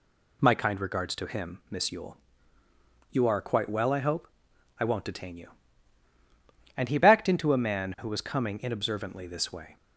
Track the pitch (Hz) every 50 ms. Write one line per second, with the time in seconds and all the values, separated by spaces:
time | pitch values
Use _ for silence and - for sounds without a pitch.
0 | _ _ _ _ _ _ _ _ 139 127 117 - - 107 101 95 98 92 - 95
1 | 90 87 - - 92 90 - 107 87 87 87 - _ _ 107 92 - - - 90
2 | - - - _ _ _ _ _ _ _ _ _ _ _ _ _ _ _ _ _
3 | _ _ - 131 123 117 107 98 - - - 113 104 - 104 110 113 131 139 143
4 | 127 147 156 170 - _ _ _ _ _ _ _ _ _ _ - 117 113 117 101
5 | - - 92 - - 90 87 87 - - - _ _ _ _ _ _ _ _ _
6 | _ _ _ _ _ _ _ _ _ - _ _ _ - _ - 127 113 143 139
7 | 143 196 220 214 - - 185 - - 151 139 127 120 110 104 98 95 95 92 -
8 | - 110 107 104 - - - 139 120 107 98 107 - 120 120 101 - 113 110 101
9 | 104 92 98 95 90 85 87 85 - - - 85 80 - - _ _ _ _